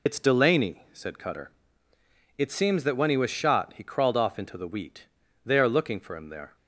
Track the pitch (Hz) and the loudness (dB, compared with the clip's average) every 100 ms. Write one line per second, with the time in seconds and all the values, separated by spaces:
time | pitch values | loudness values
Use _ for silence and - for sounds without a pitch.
0 | - - 139 127 147 170 98 - - - | -4 0 2 6 6 4 0 -4 -20 -12
1 | 95 - 92 73 71 _ _ _ _ _ | -12 -8 -10 -10 -14 _ _ _ _ _
2 | _ _ _ - 135 - 202 190 139 127 | _ _ _ -6 -6 0 0 2 0 0
3 | 151 135 123 - 156 117 85 - - - | 2 2 0 0 2 2 0 -12 -8 0
4 | 131 120 110 - 98 90 87 104 82 - | 2 2 0 -2 -10 -8 -6 -6 -8 -14
5 | - _ _ _ 113 139 123 135 156 101 | -20 _ _ _ 0 2 4 2 -2 -10
6 | - 82 78 78 71 _ | -8 -14 -12 -14 -16 _